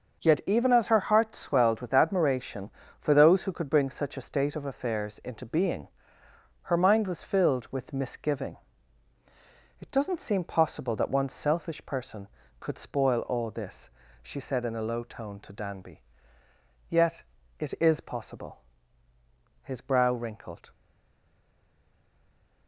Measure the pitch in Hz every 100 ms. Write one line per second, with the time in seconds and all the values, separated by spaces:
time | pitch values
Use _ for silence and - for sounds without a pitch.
0 | _ _ 160 147 - 220 247 240 208 220
1 | - 214 226 - - 135 117 113 123 135
2 | 156 190 147 131 - - 98 - - -
3 | - 143 151 185 - - 143 151 135 -
4 | 143 - - 143 143 147 143 - 120 107
5 | 104 - - 113 113 156 190 92 71 _
6 | _ _ - - _ _ - 175 185 220
7 | 196 170 - 196 175 127 - 135 - 135
8 | 135 - - 139 110 80 _ _ _ _
9 | _ _ _ _ - - _ _ - 269
10 | 285 359 - 196 175 - 160 - 131 110
11 | - 135 139 - 147 165 - 151 - 135
12 | - 107 98 _ _ _ - 143 - 143
13 | 135 120 - 120 113 110 95 - - _
14 | - - - 143 - 131 117 113 110 117
15 | 120 - 107 101 - 101 101 95 90 -
16 | _ _ _ _ _ _ _ _ _ 165
17 | 165 - _ _ _ _ 147 - 165 156
18 | - 120 - 117 78 - _ _ _ _
19 | _ _ _ _ _ _ - 131 - 131
20 | 127 120 117 110 - 85 - _ _ _
21 | _ _ _ _ _ _ _ _ _ _
22 | _ _ _ _ _ _